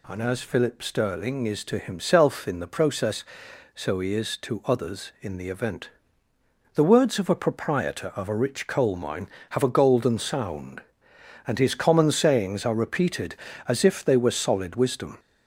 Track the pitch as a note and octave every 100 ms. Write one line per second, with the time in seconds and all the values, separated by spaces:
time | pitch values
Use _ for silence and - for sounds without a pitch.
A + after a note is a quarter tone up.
0 | - G2+ A#2+ B2 - B2+ A#2+ - - -
1 | G#2 F2 G#2+ C3+ A2+ G2+ - G#2+ - F2+
2 | - F3 C#3+ - - F2+ F2 - D#3 -
3 | A2+ - - - - - - - - F#2+
4 | F#2+ G#2 G#2+ - - A2 - B2+ D#2 F#2+
5 | - _ G#2+ F#2 F2+ F#2 A#2 E2 - _
6 | _ _ _ _ _ _ _ - D3+ A#3
7 | C4 - F#3+ F3+ - - - C#3 D2+ -
8 | F#2 - F#2+ G#2+ C3+ - - - A#2 F2+
9 | D2+ D#2 - - - C#3 C3+ D3+ C3+ B2
10 | B2 A2+ - D3 G2+ D2+ C2+ C2+ - _
11 | _ _ - - - B2 C3 - - E3
12 | D#3 - D#3+ C3 F#2+ G2+ B2 A2 A2 -
13 | F3+ - F2 - - - - A#2+ F#3+ -
14 | - C3 A#2+ - - G2+ F#2 G#2+ B2+ -
15 | D2+ - _ _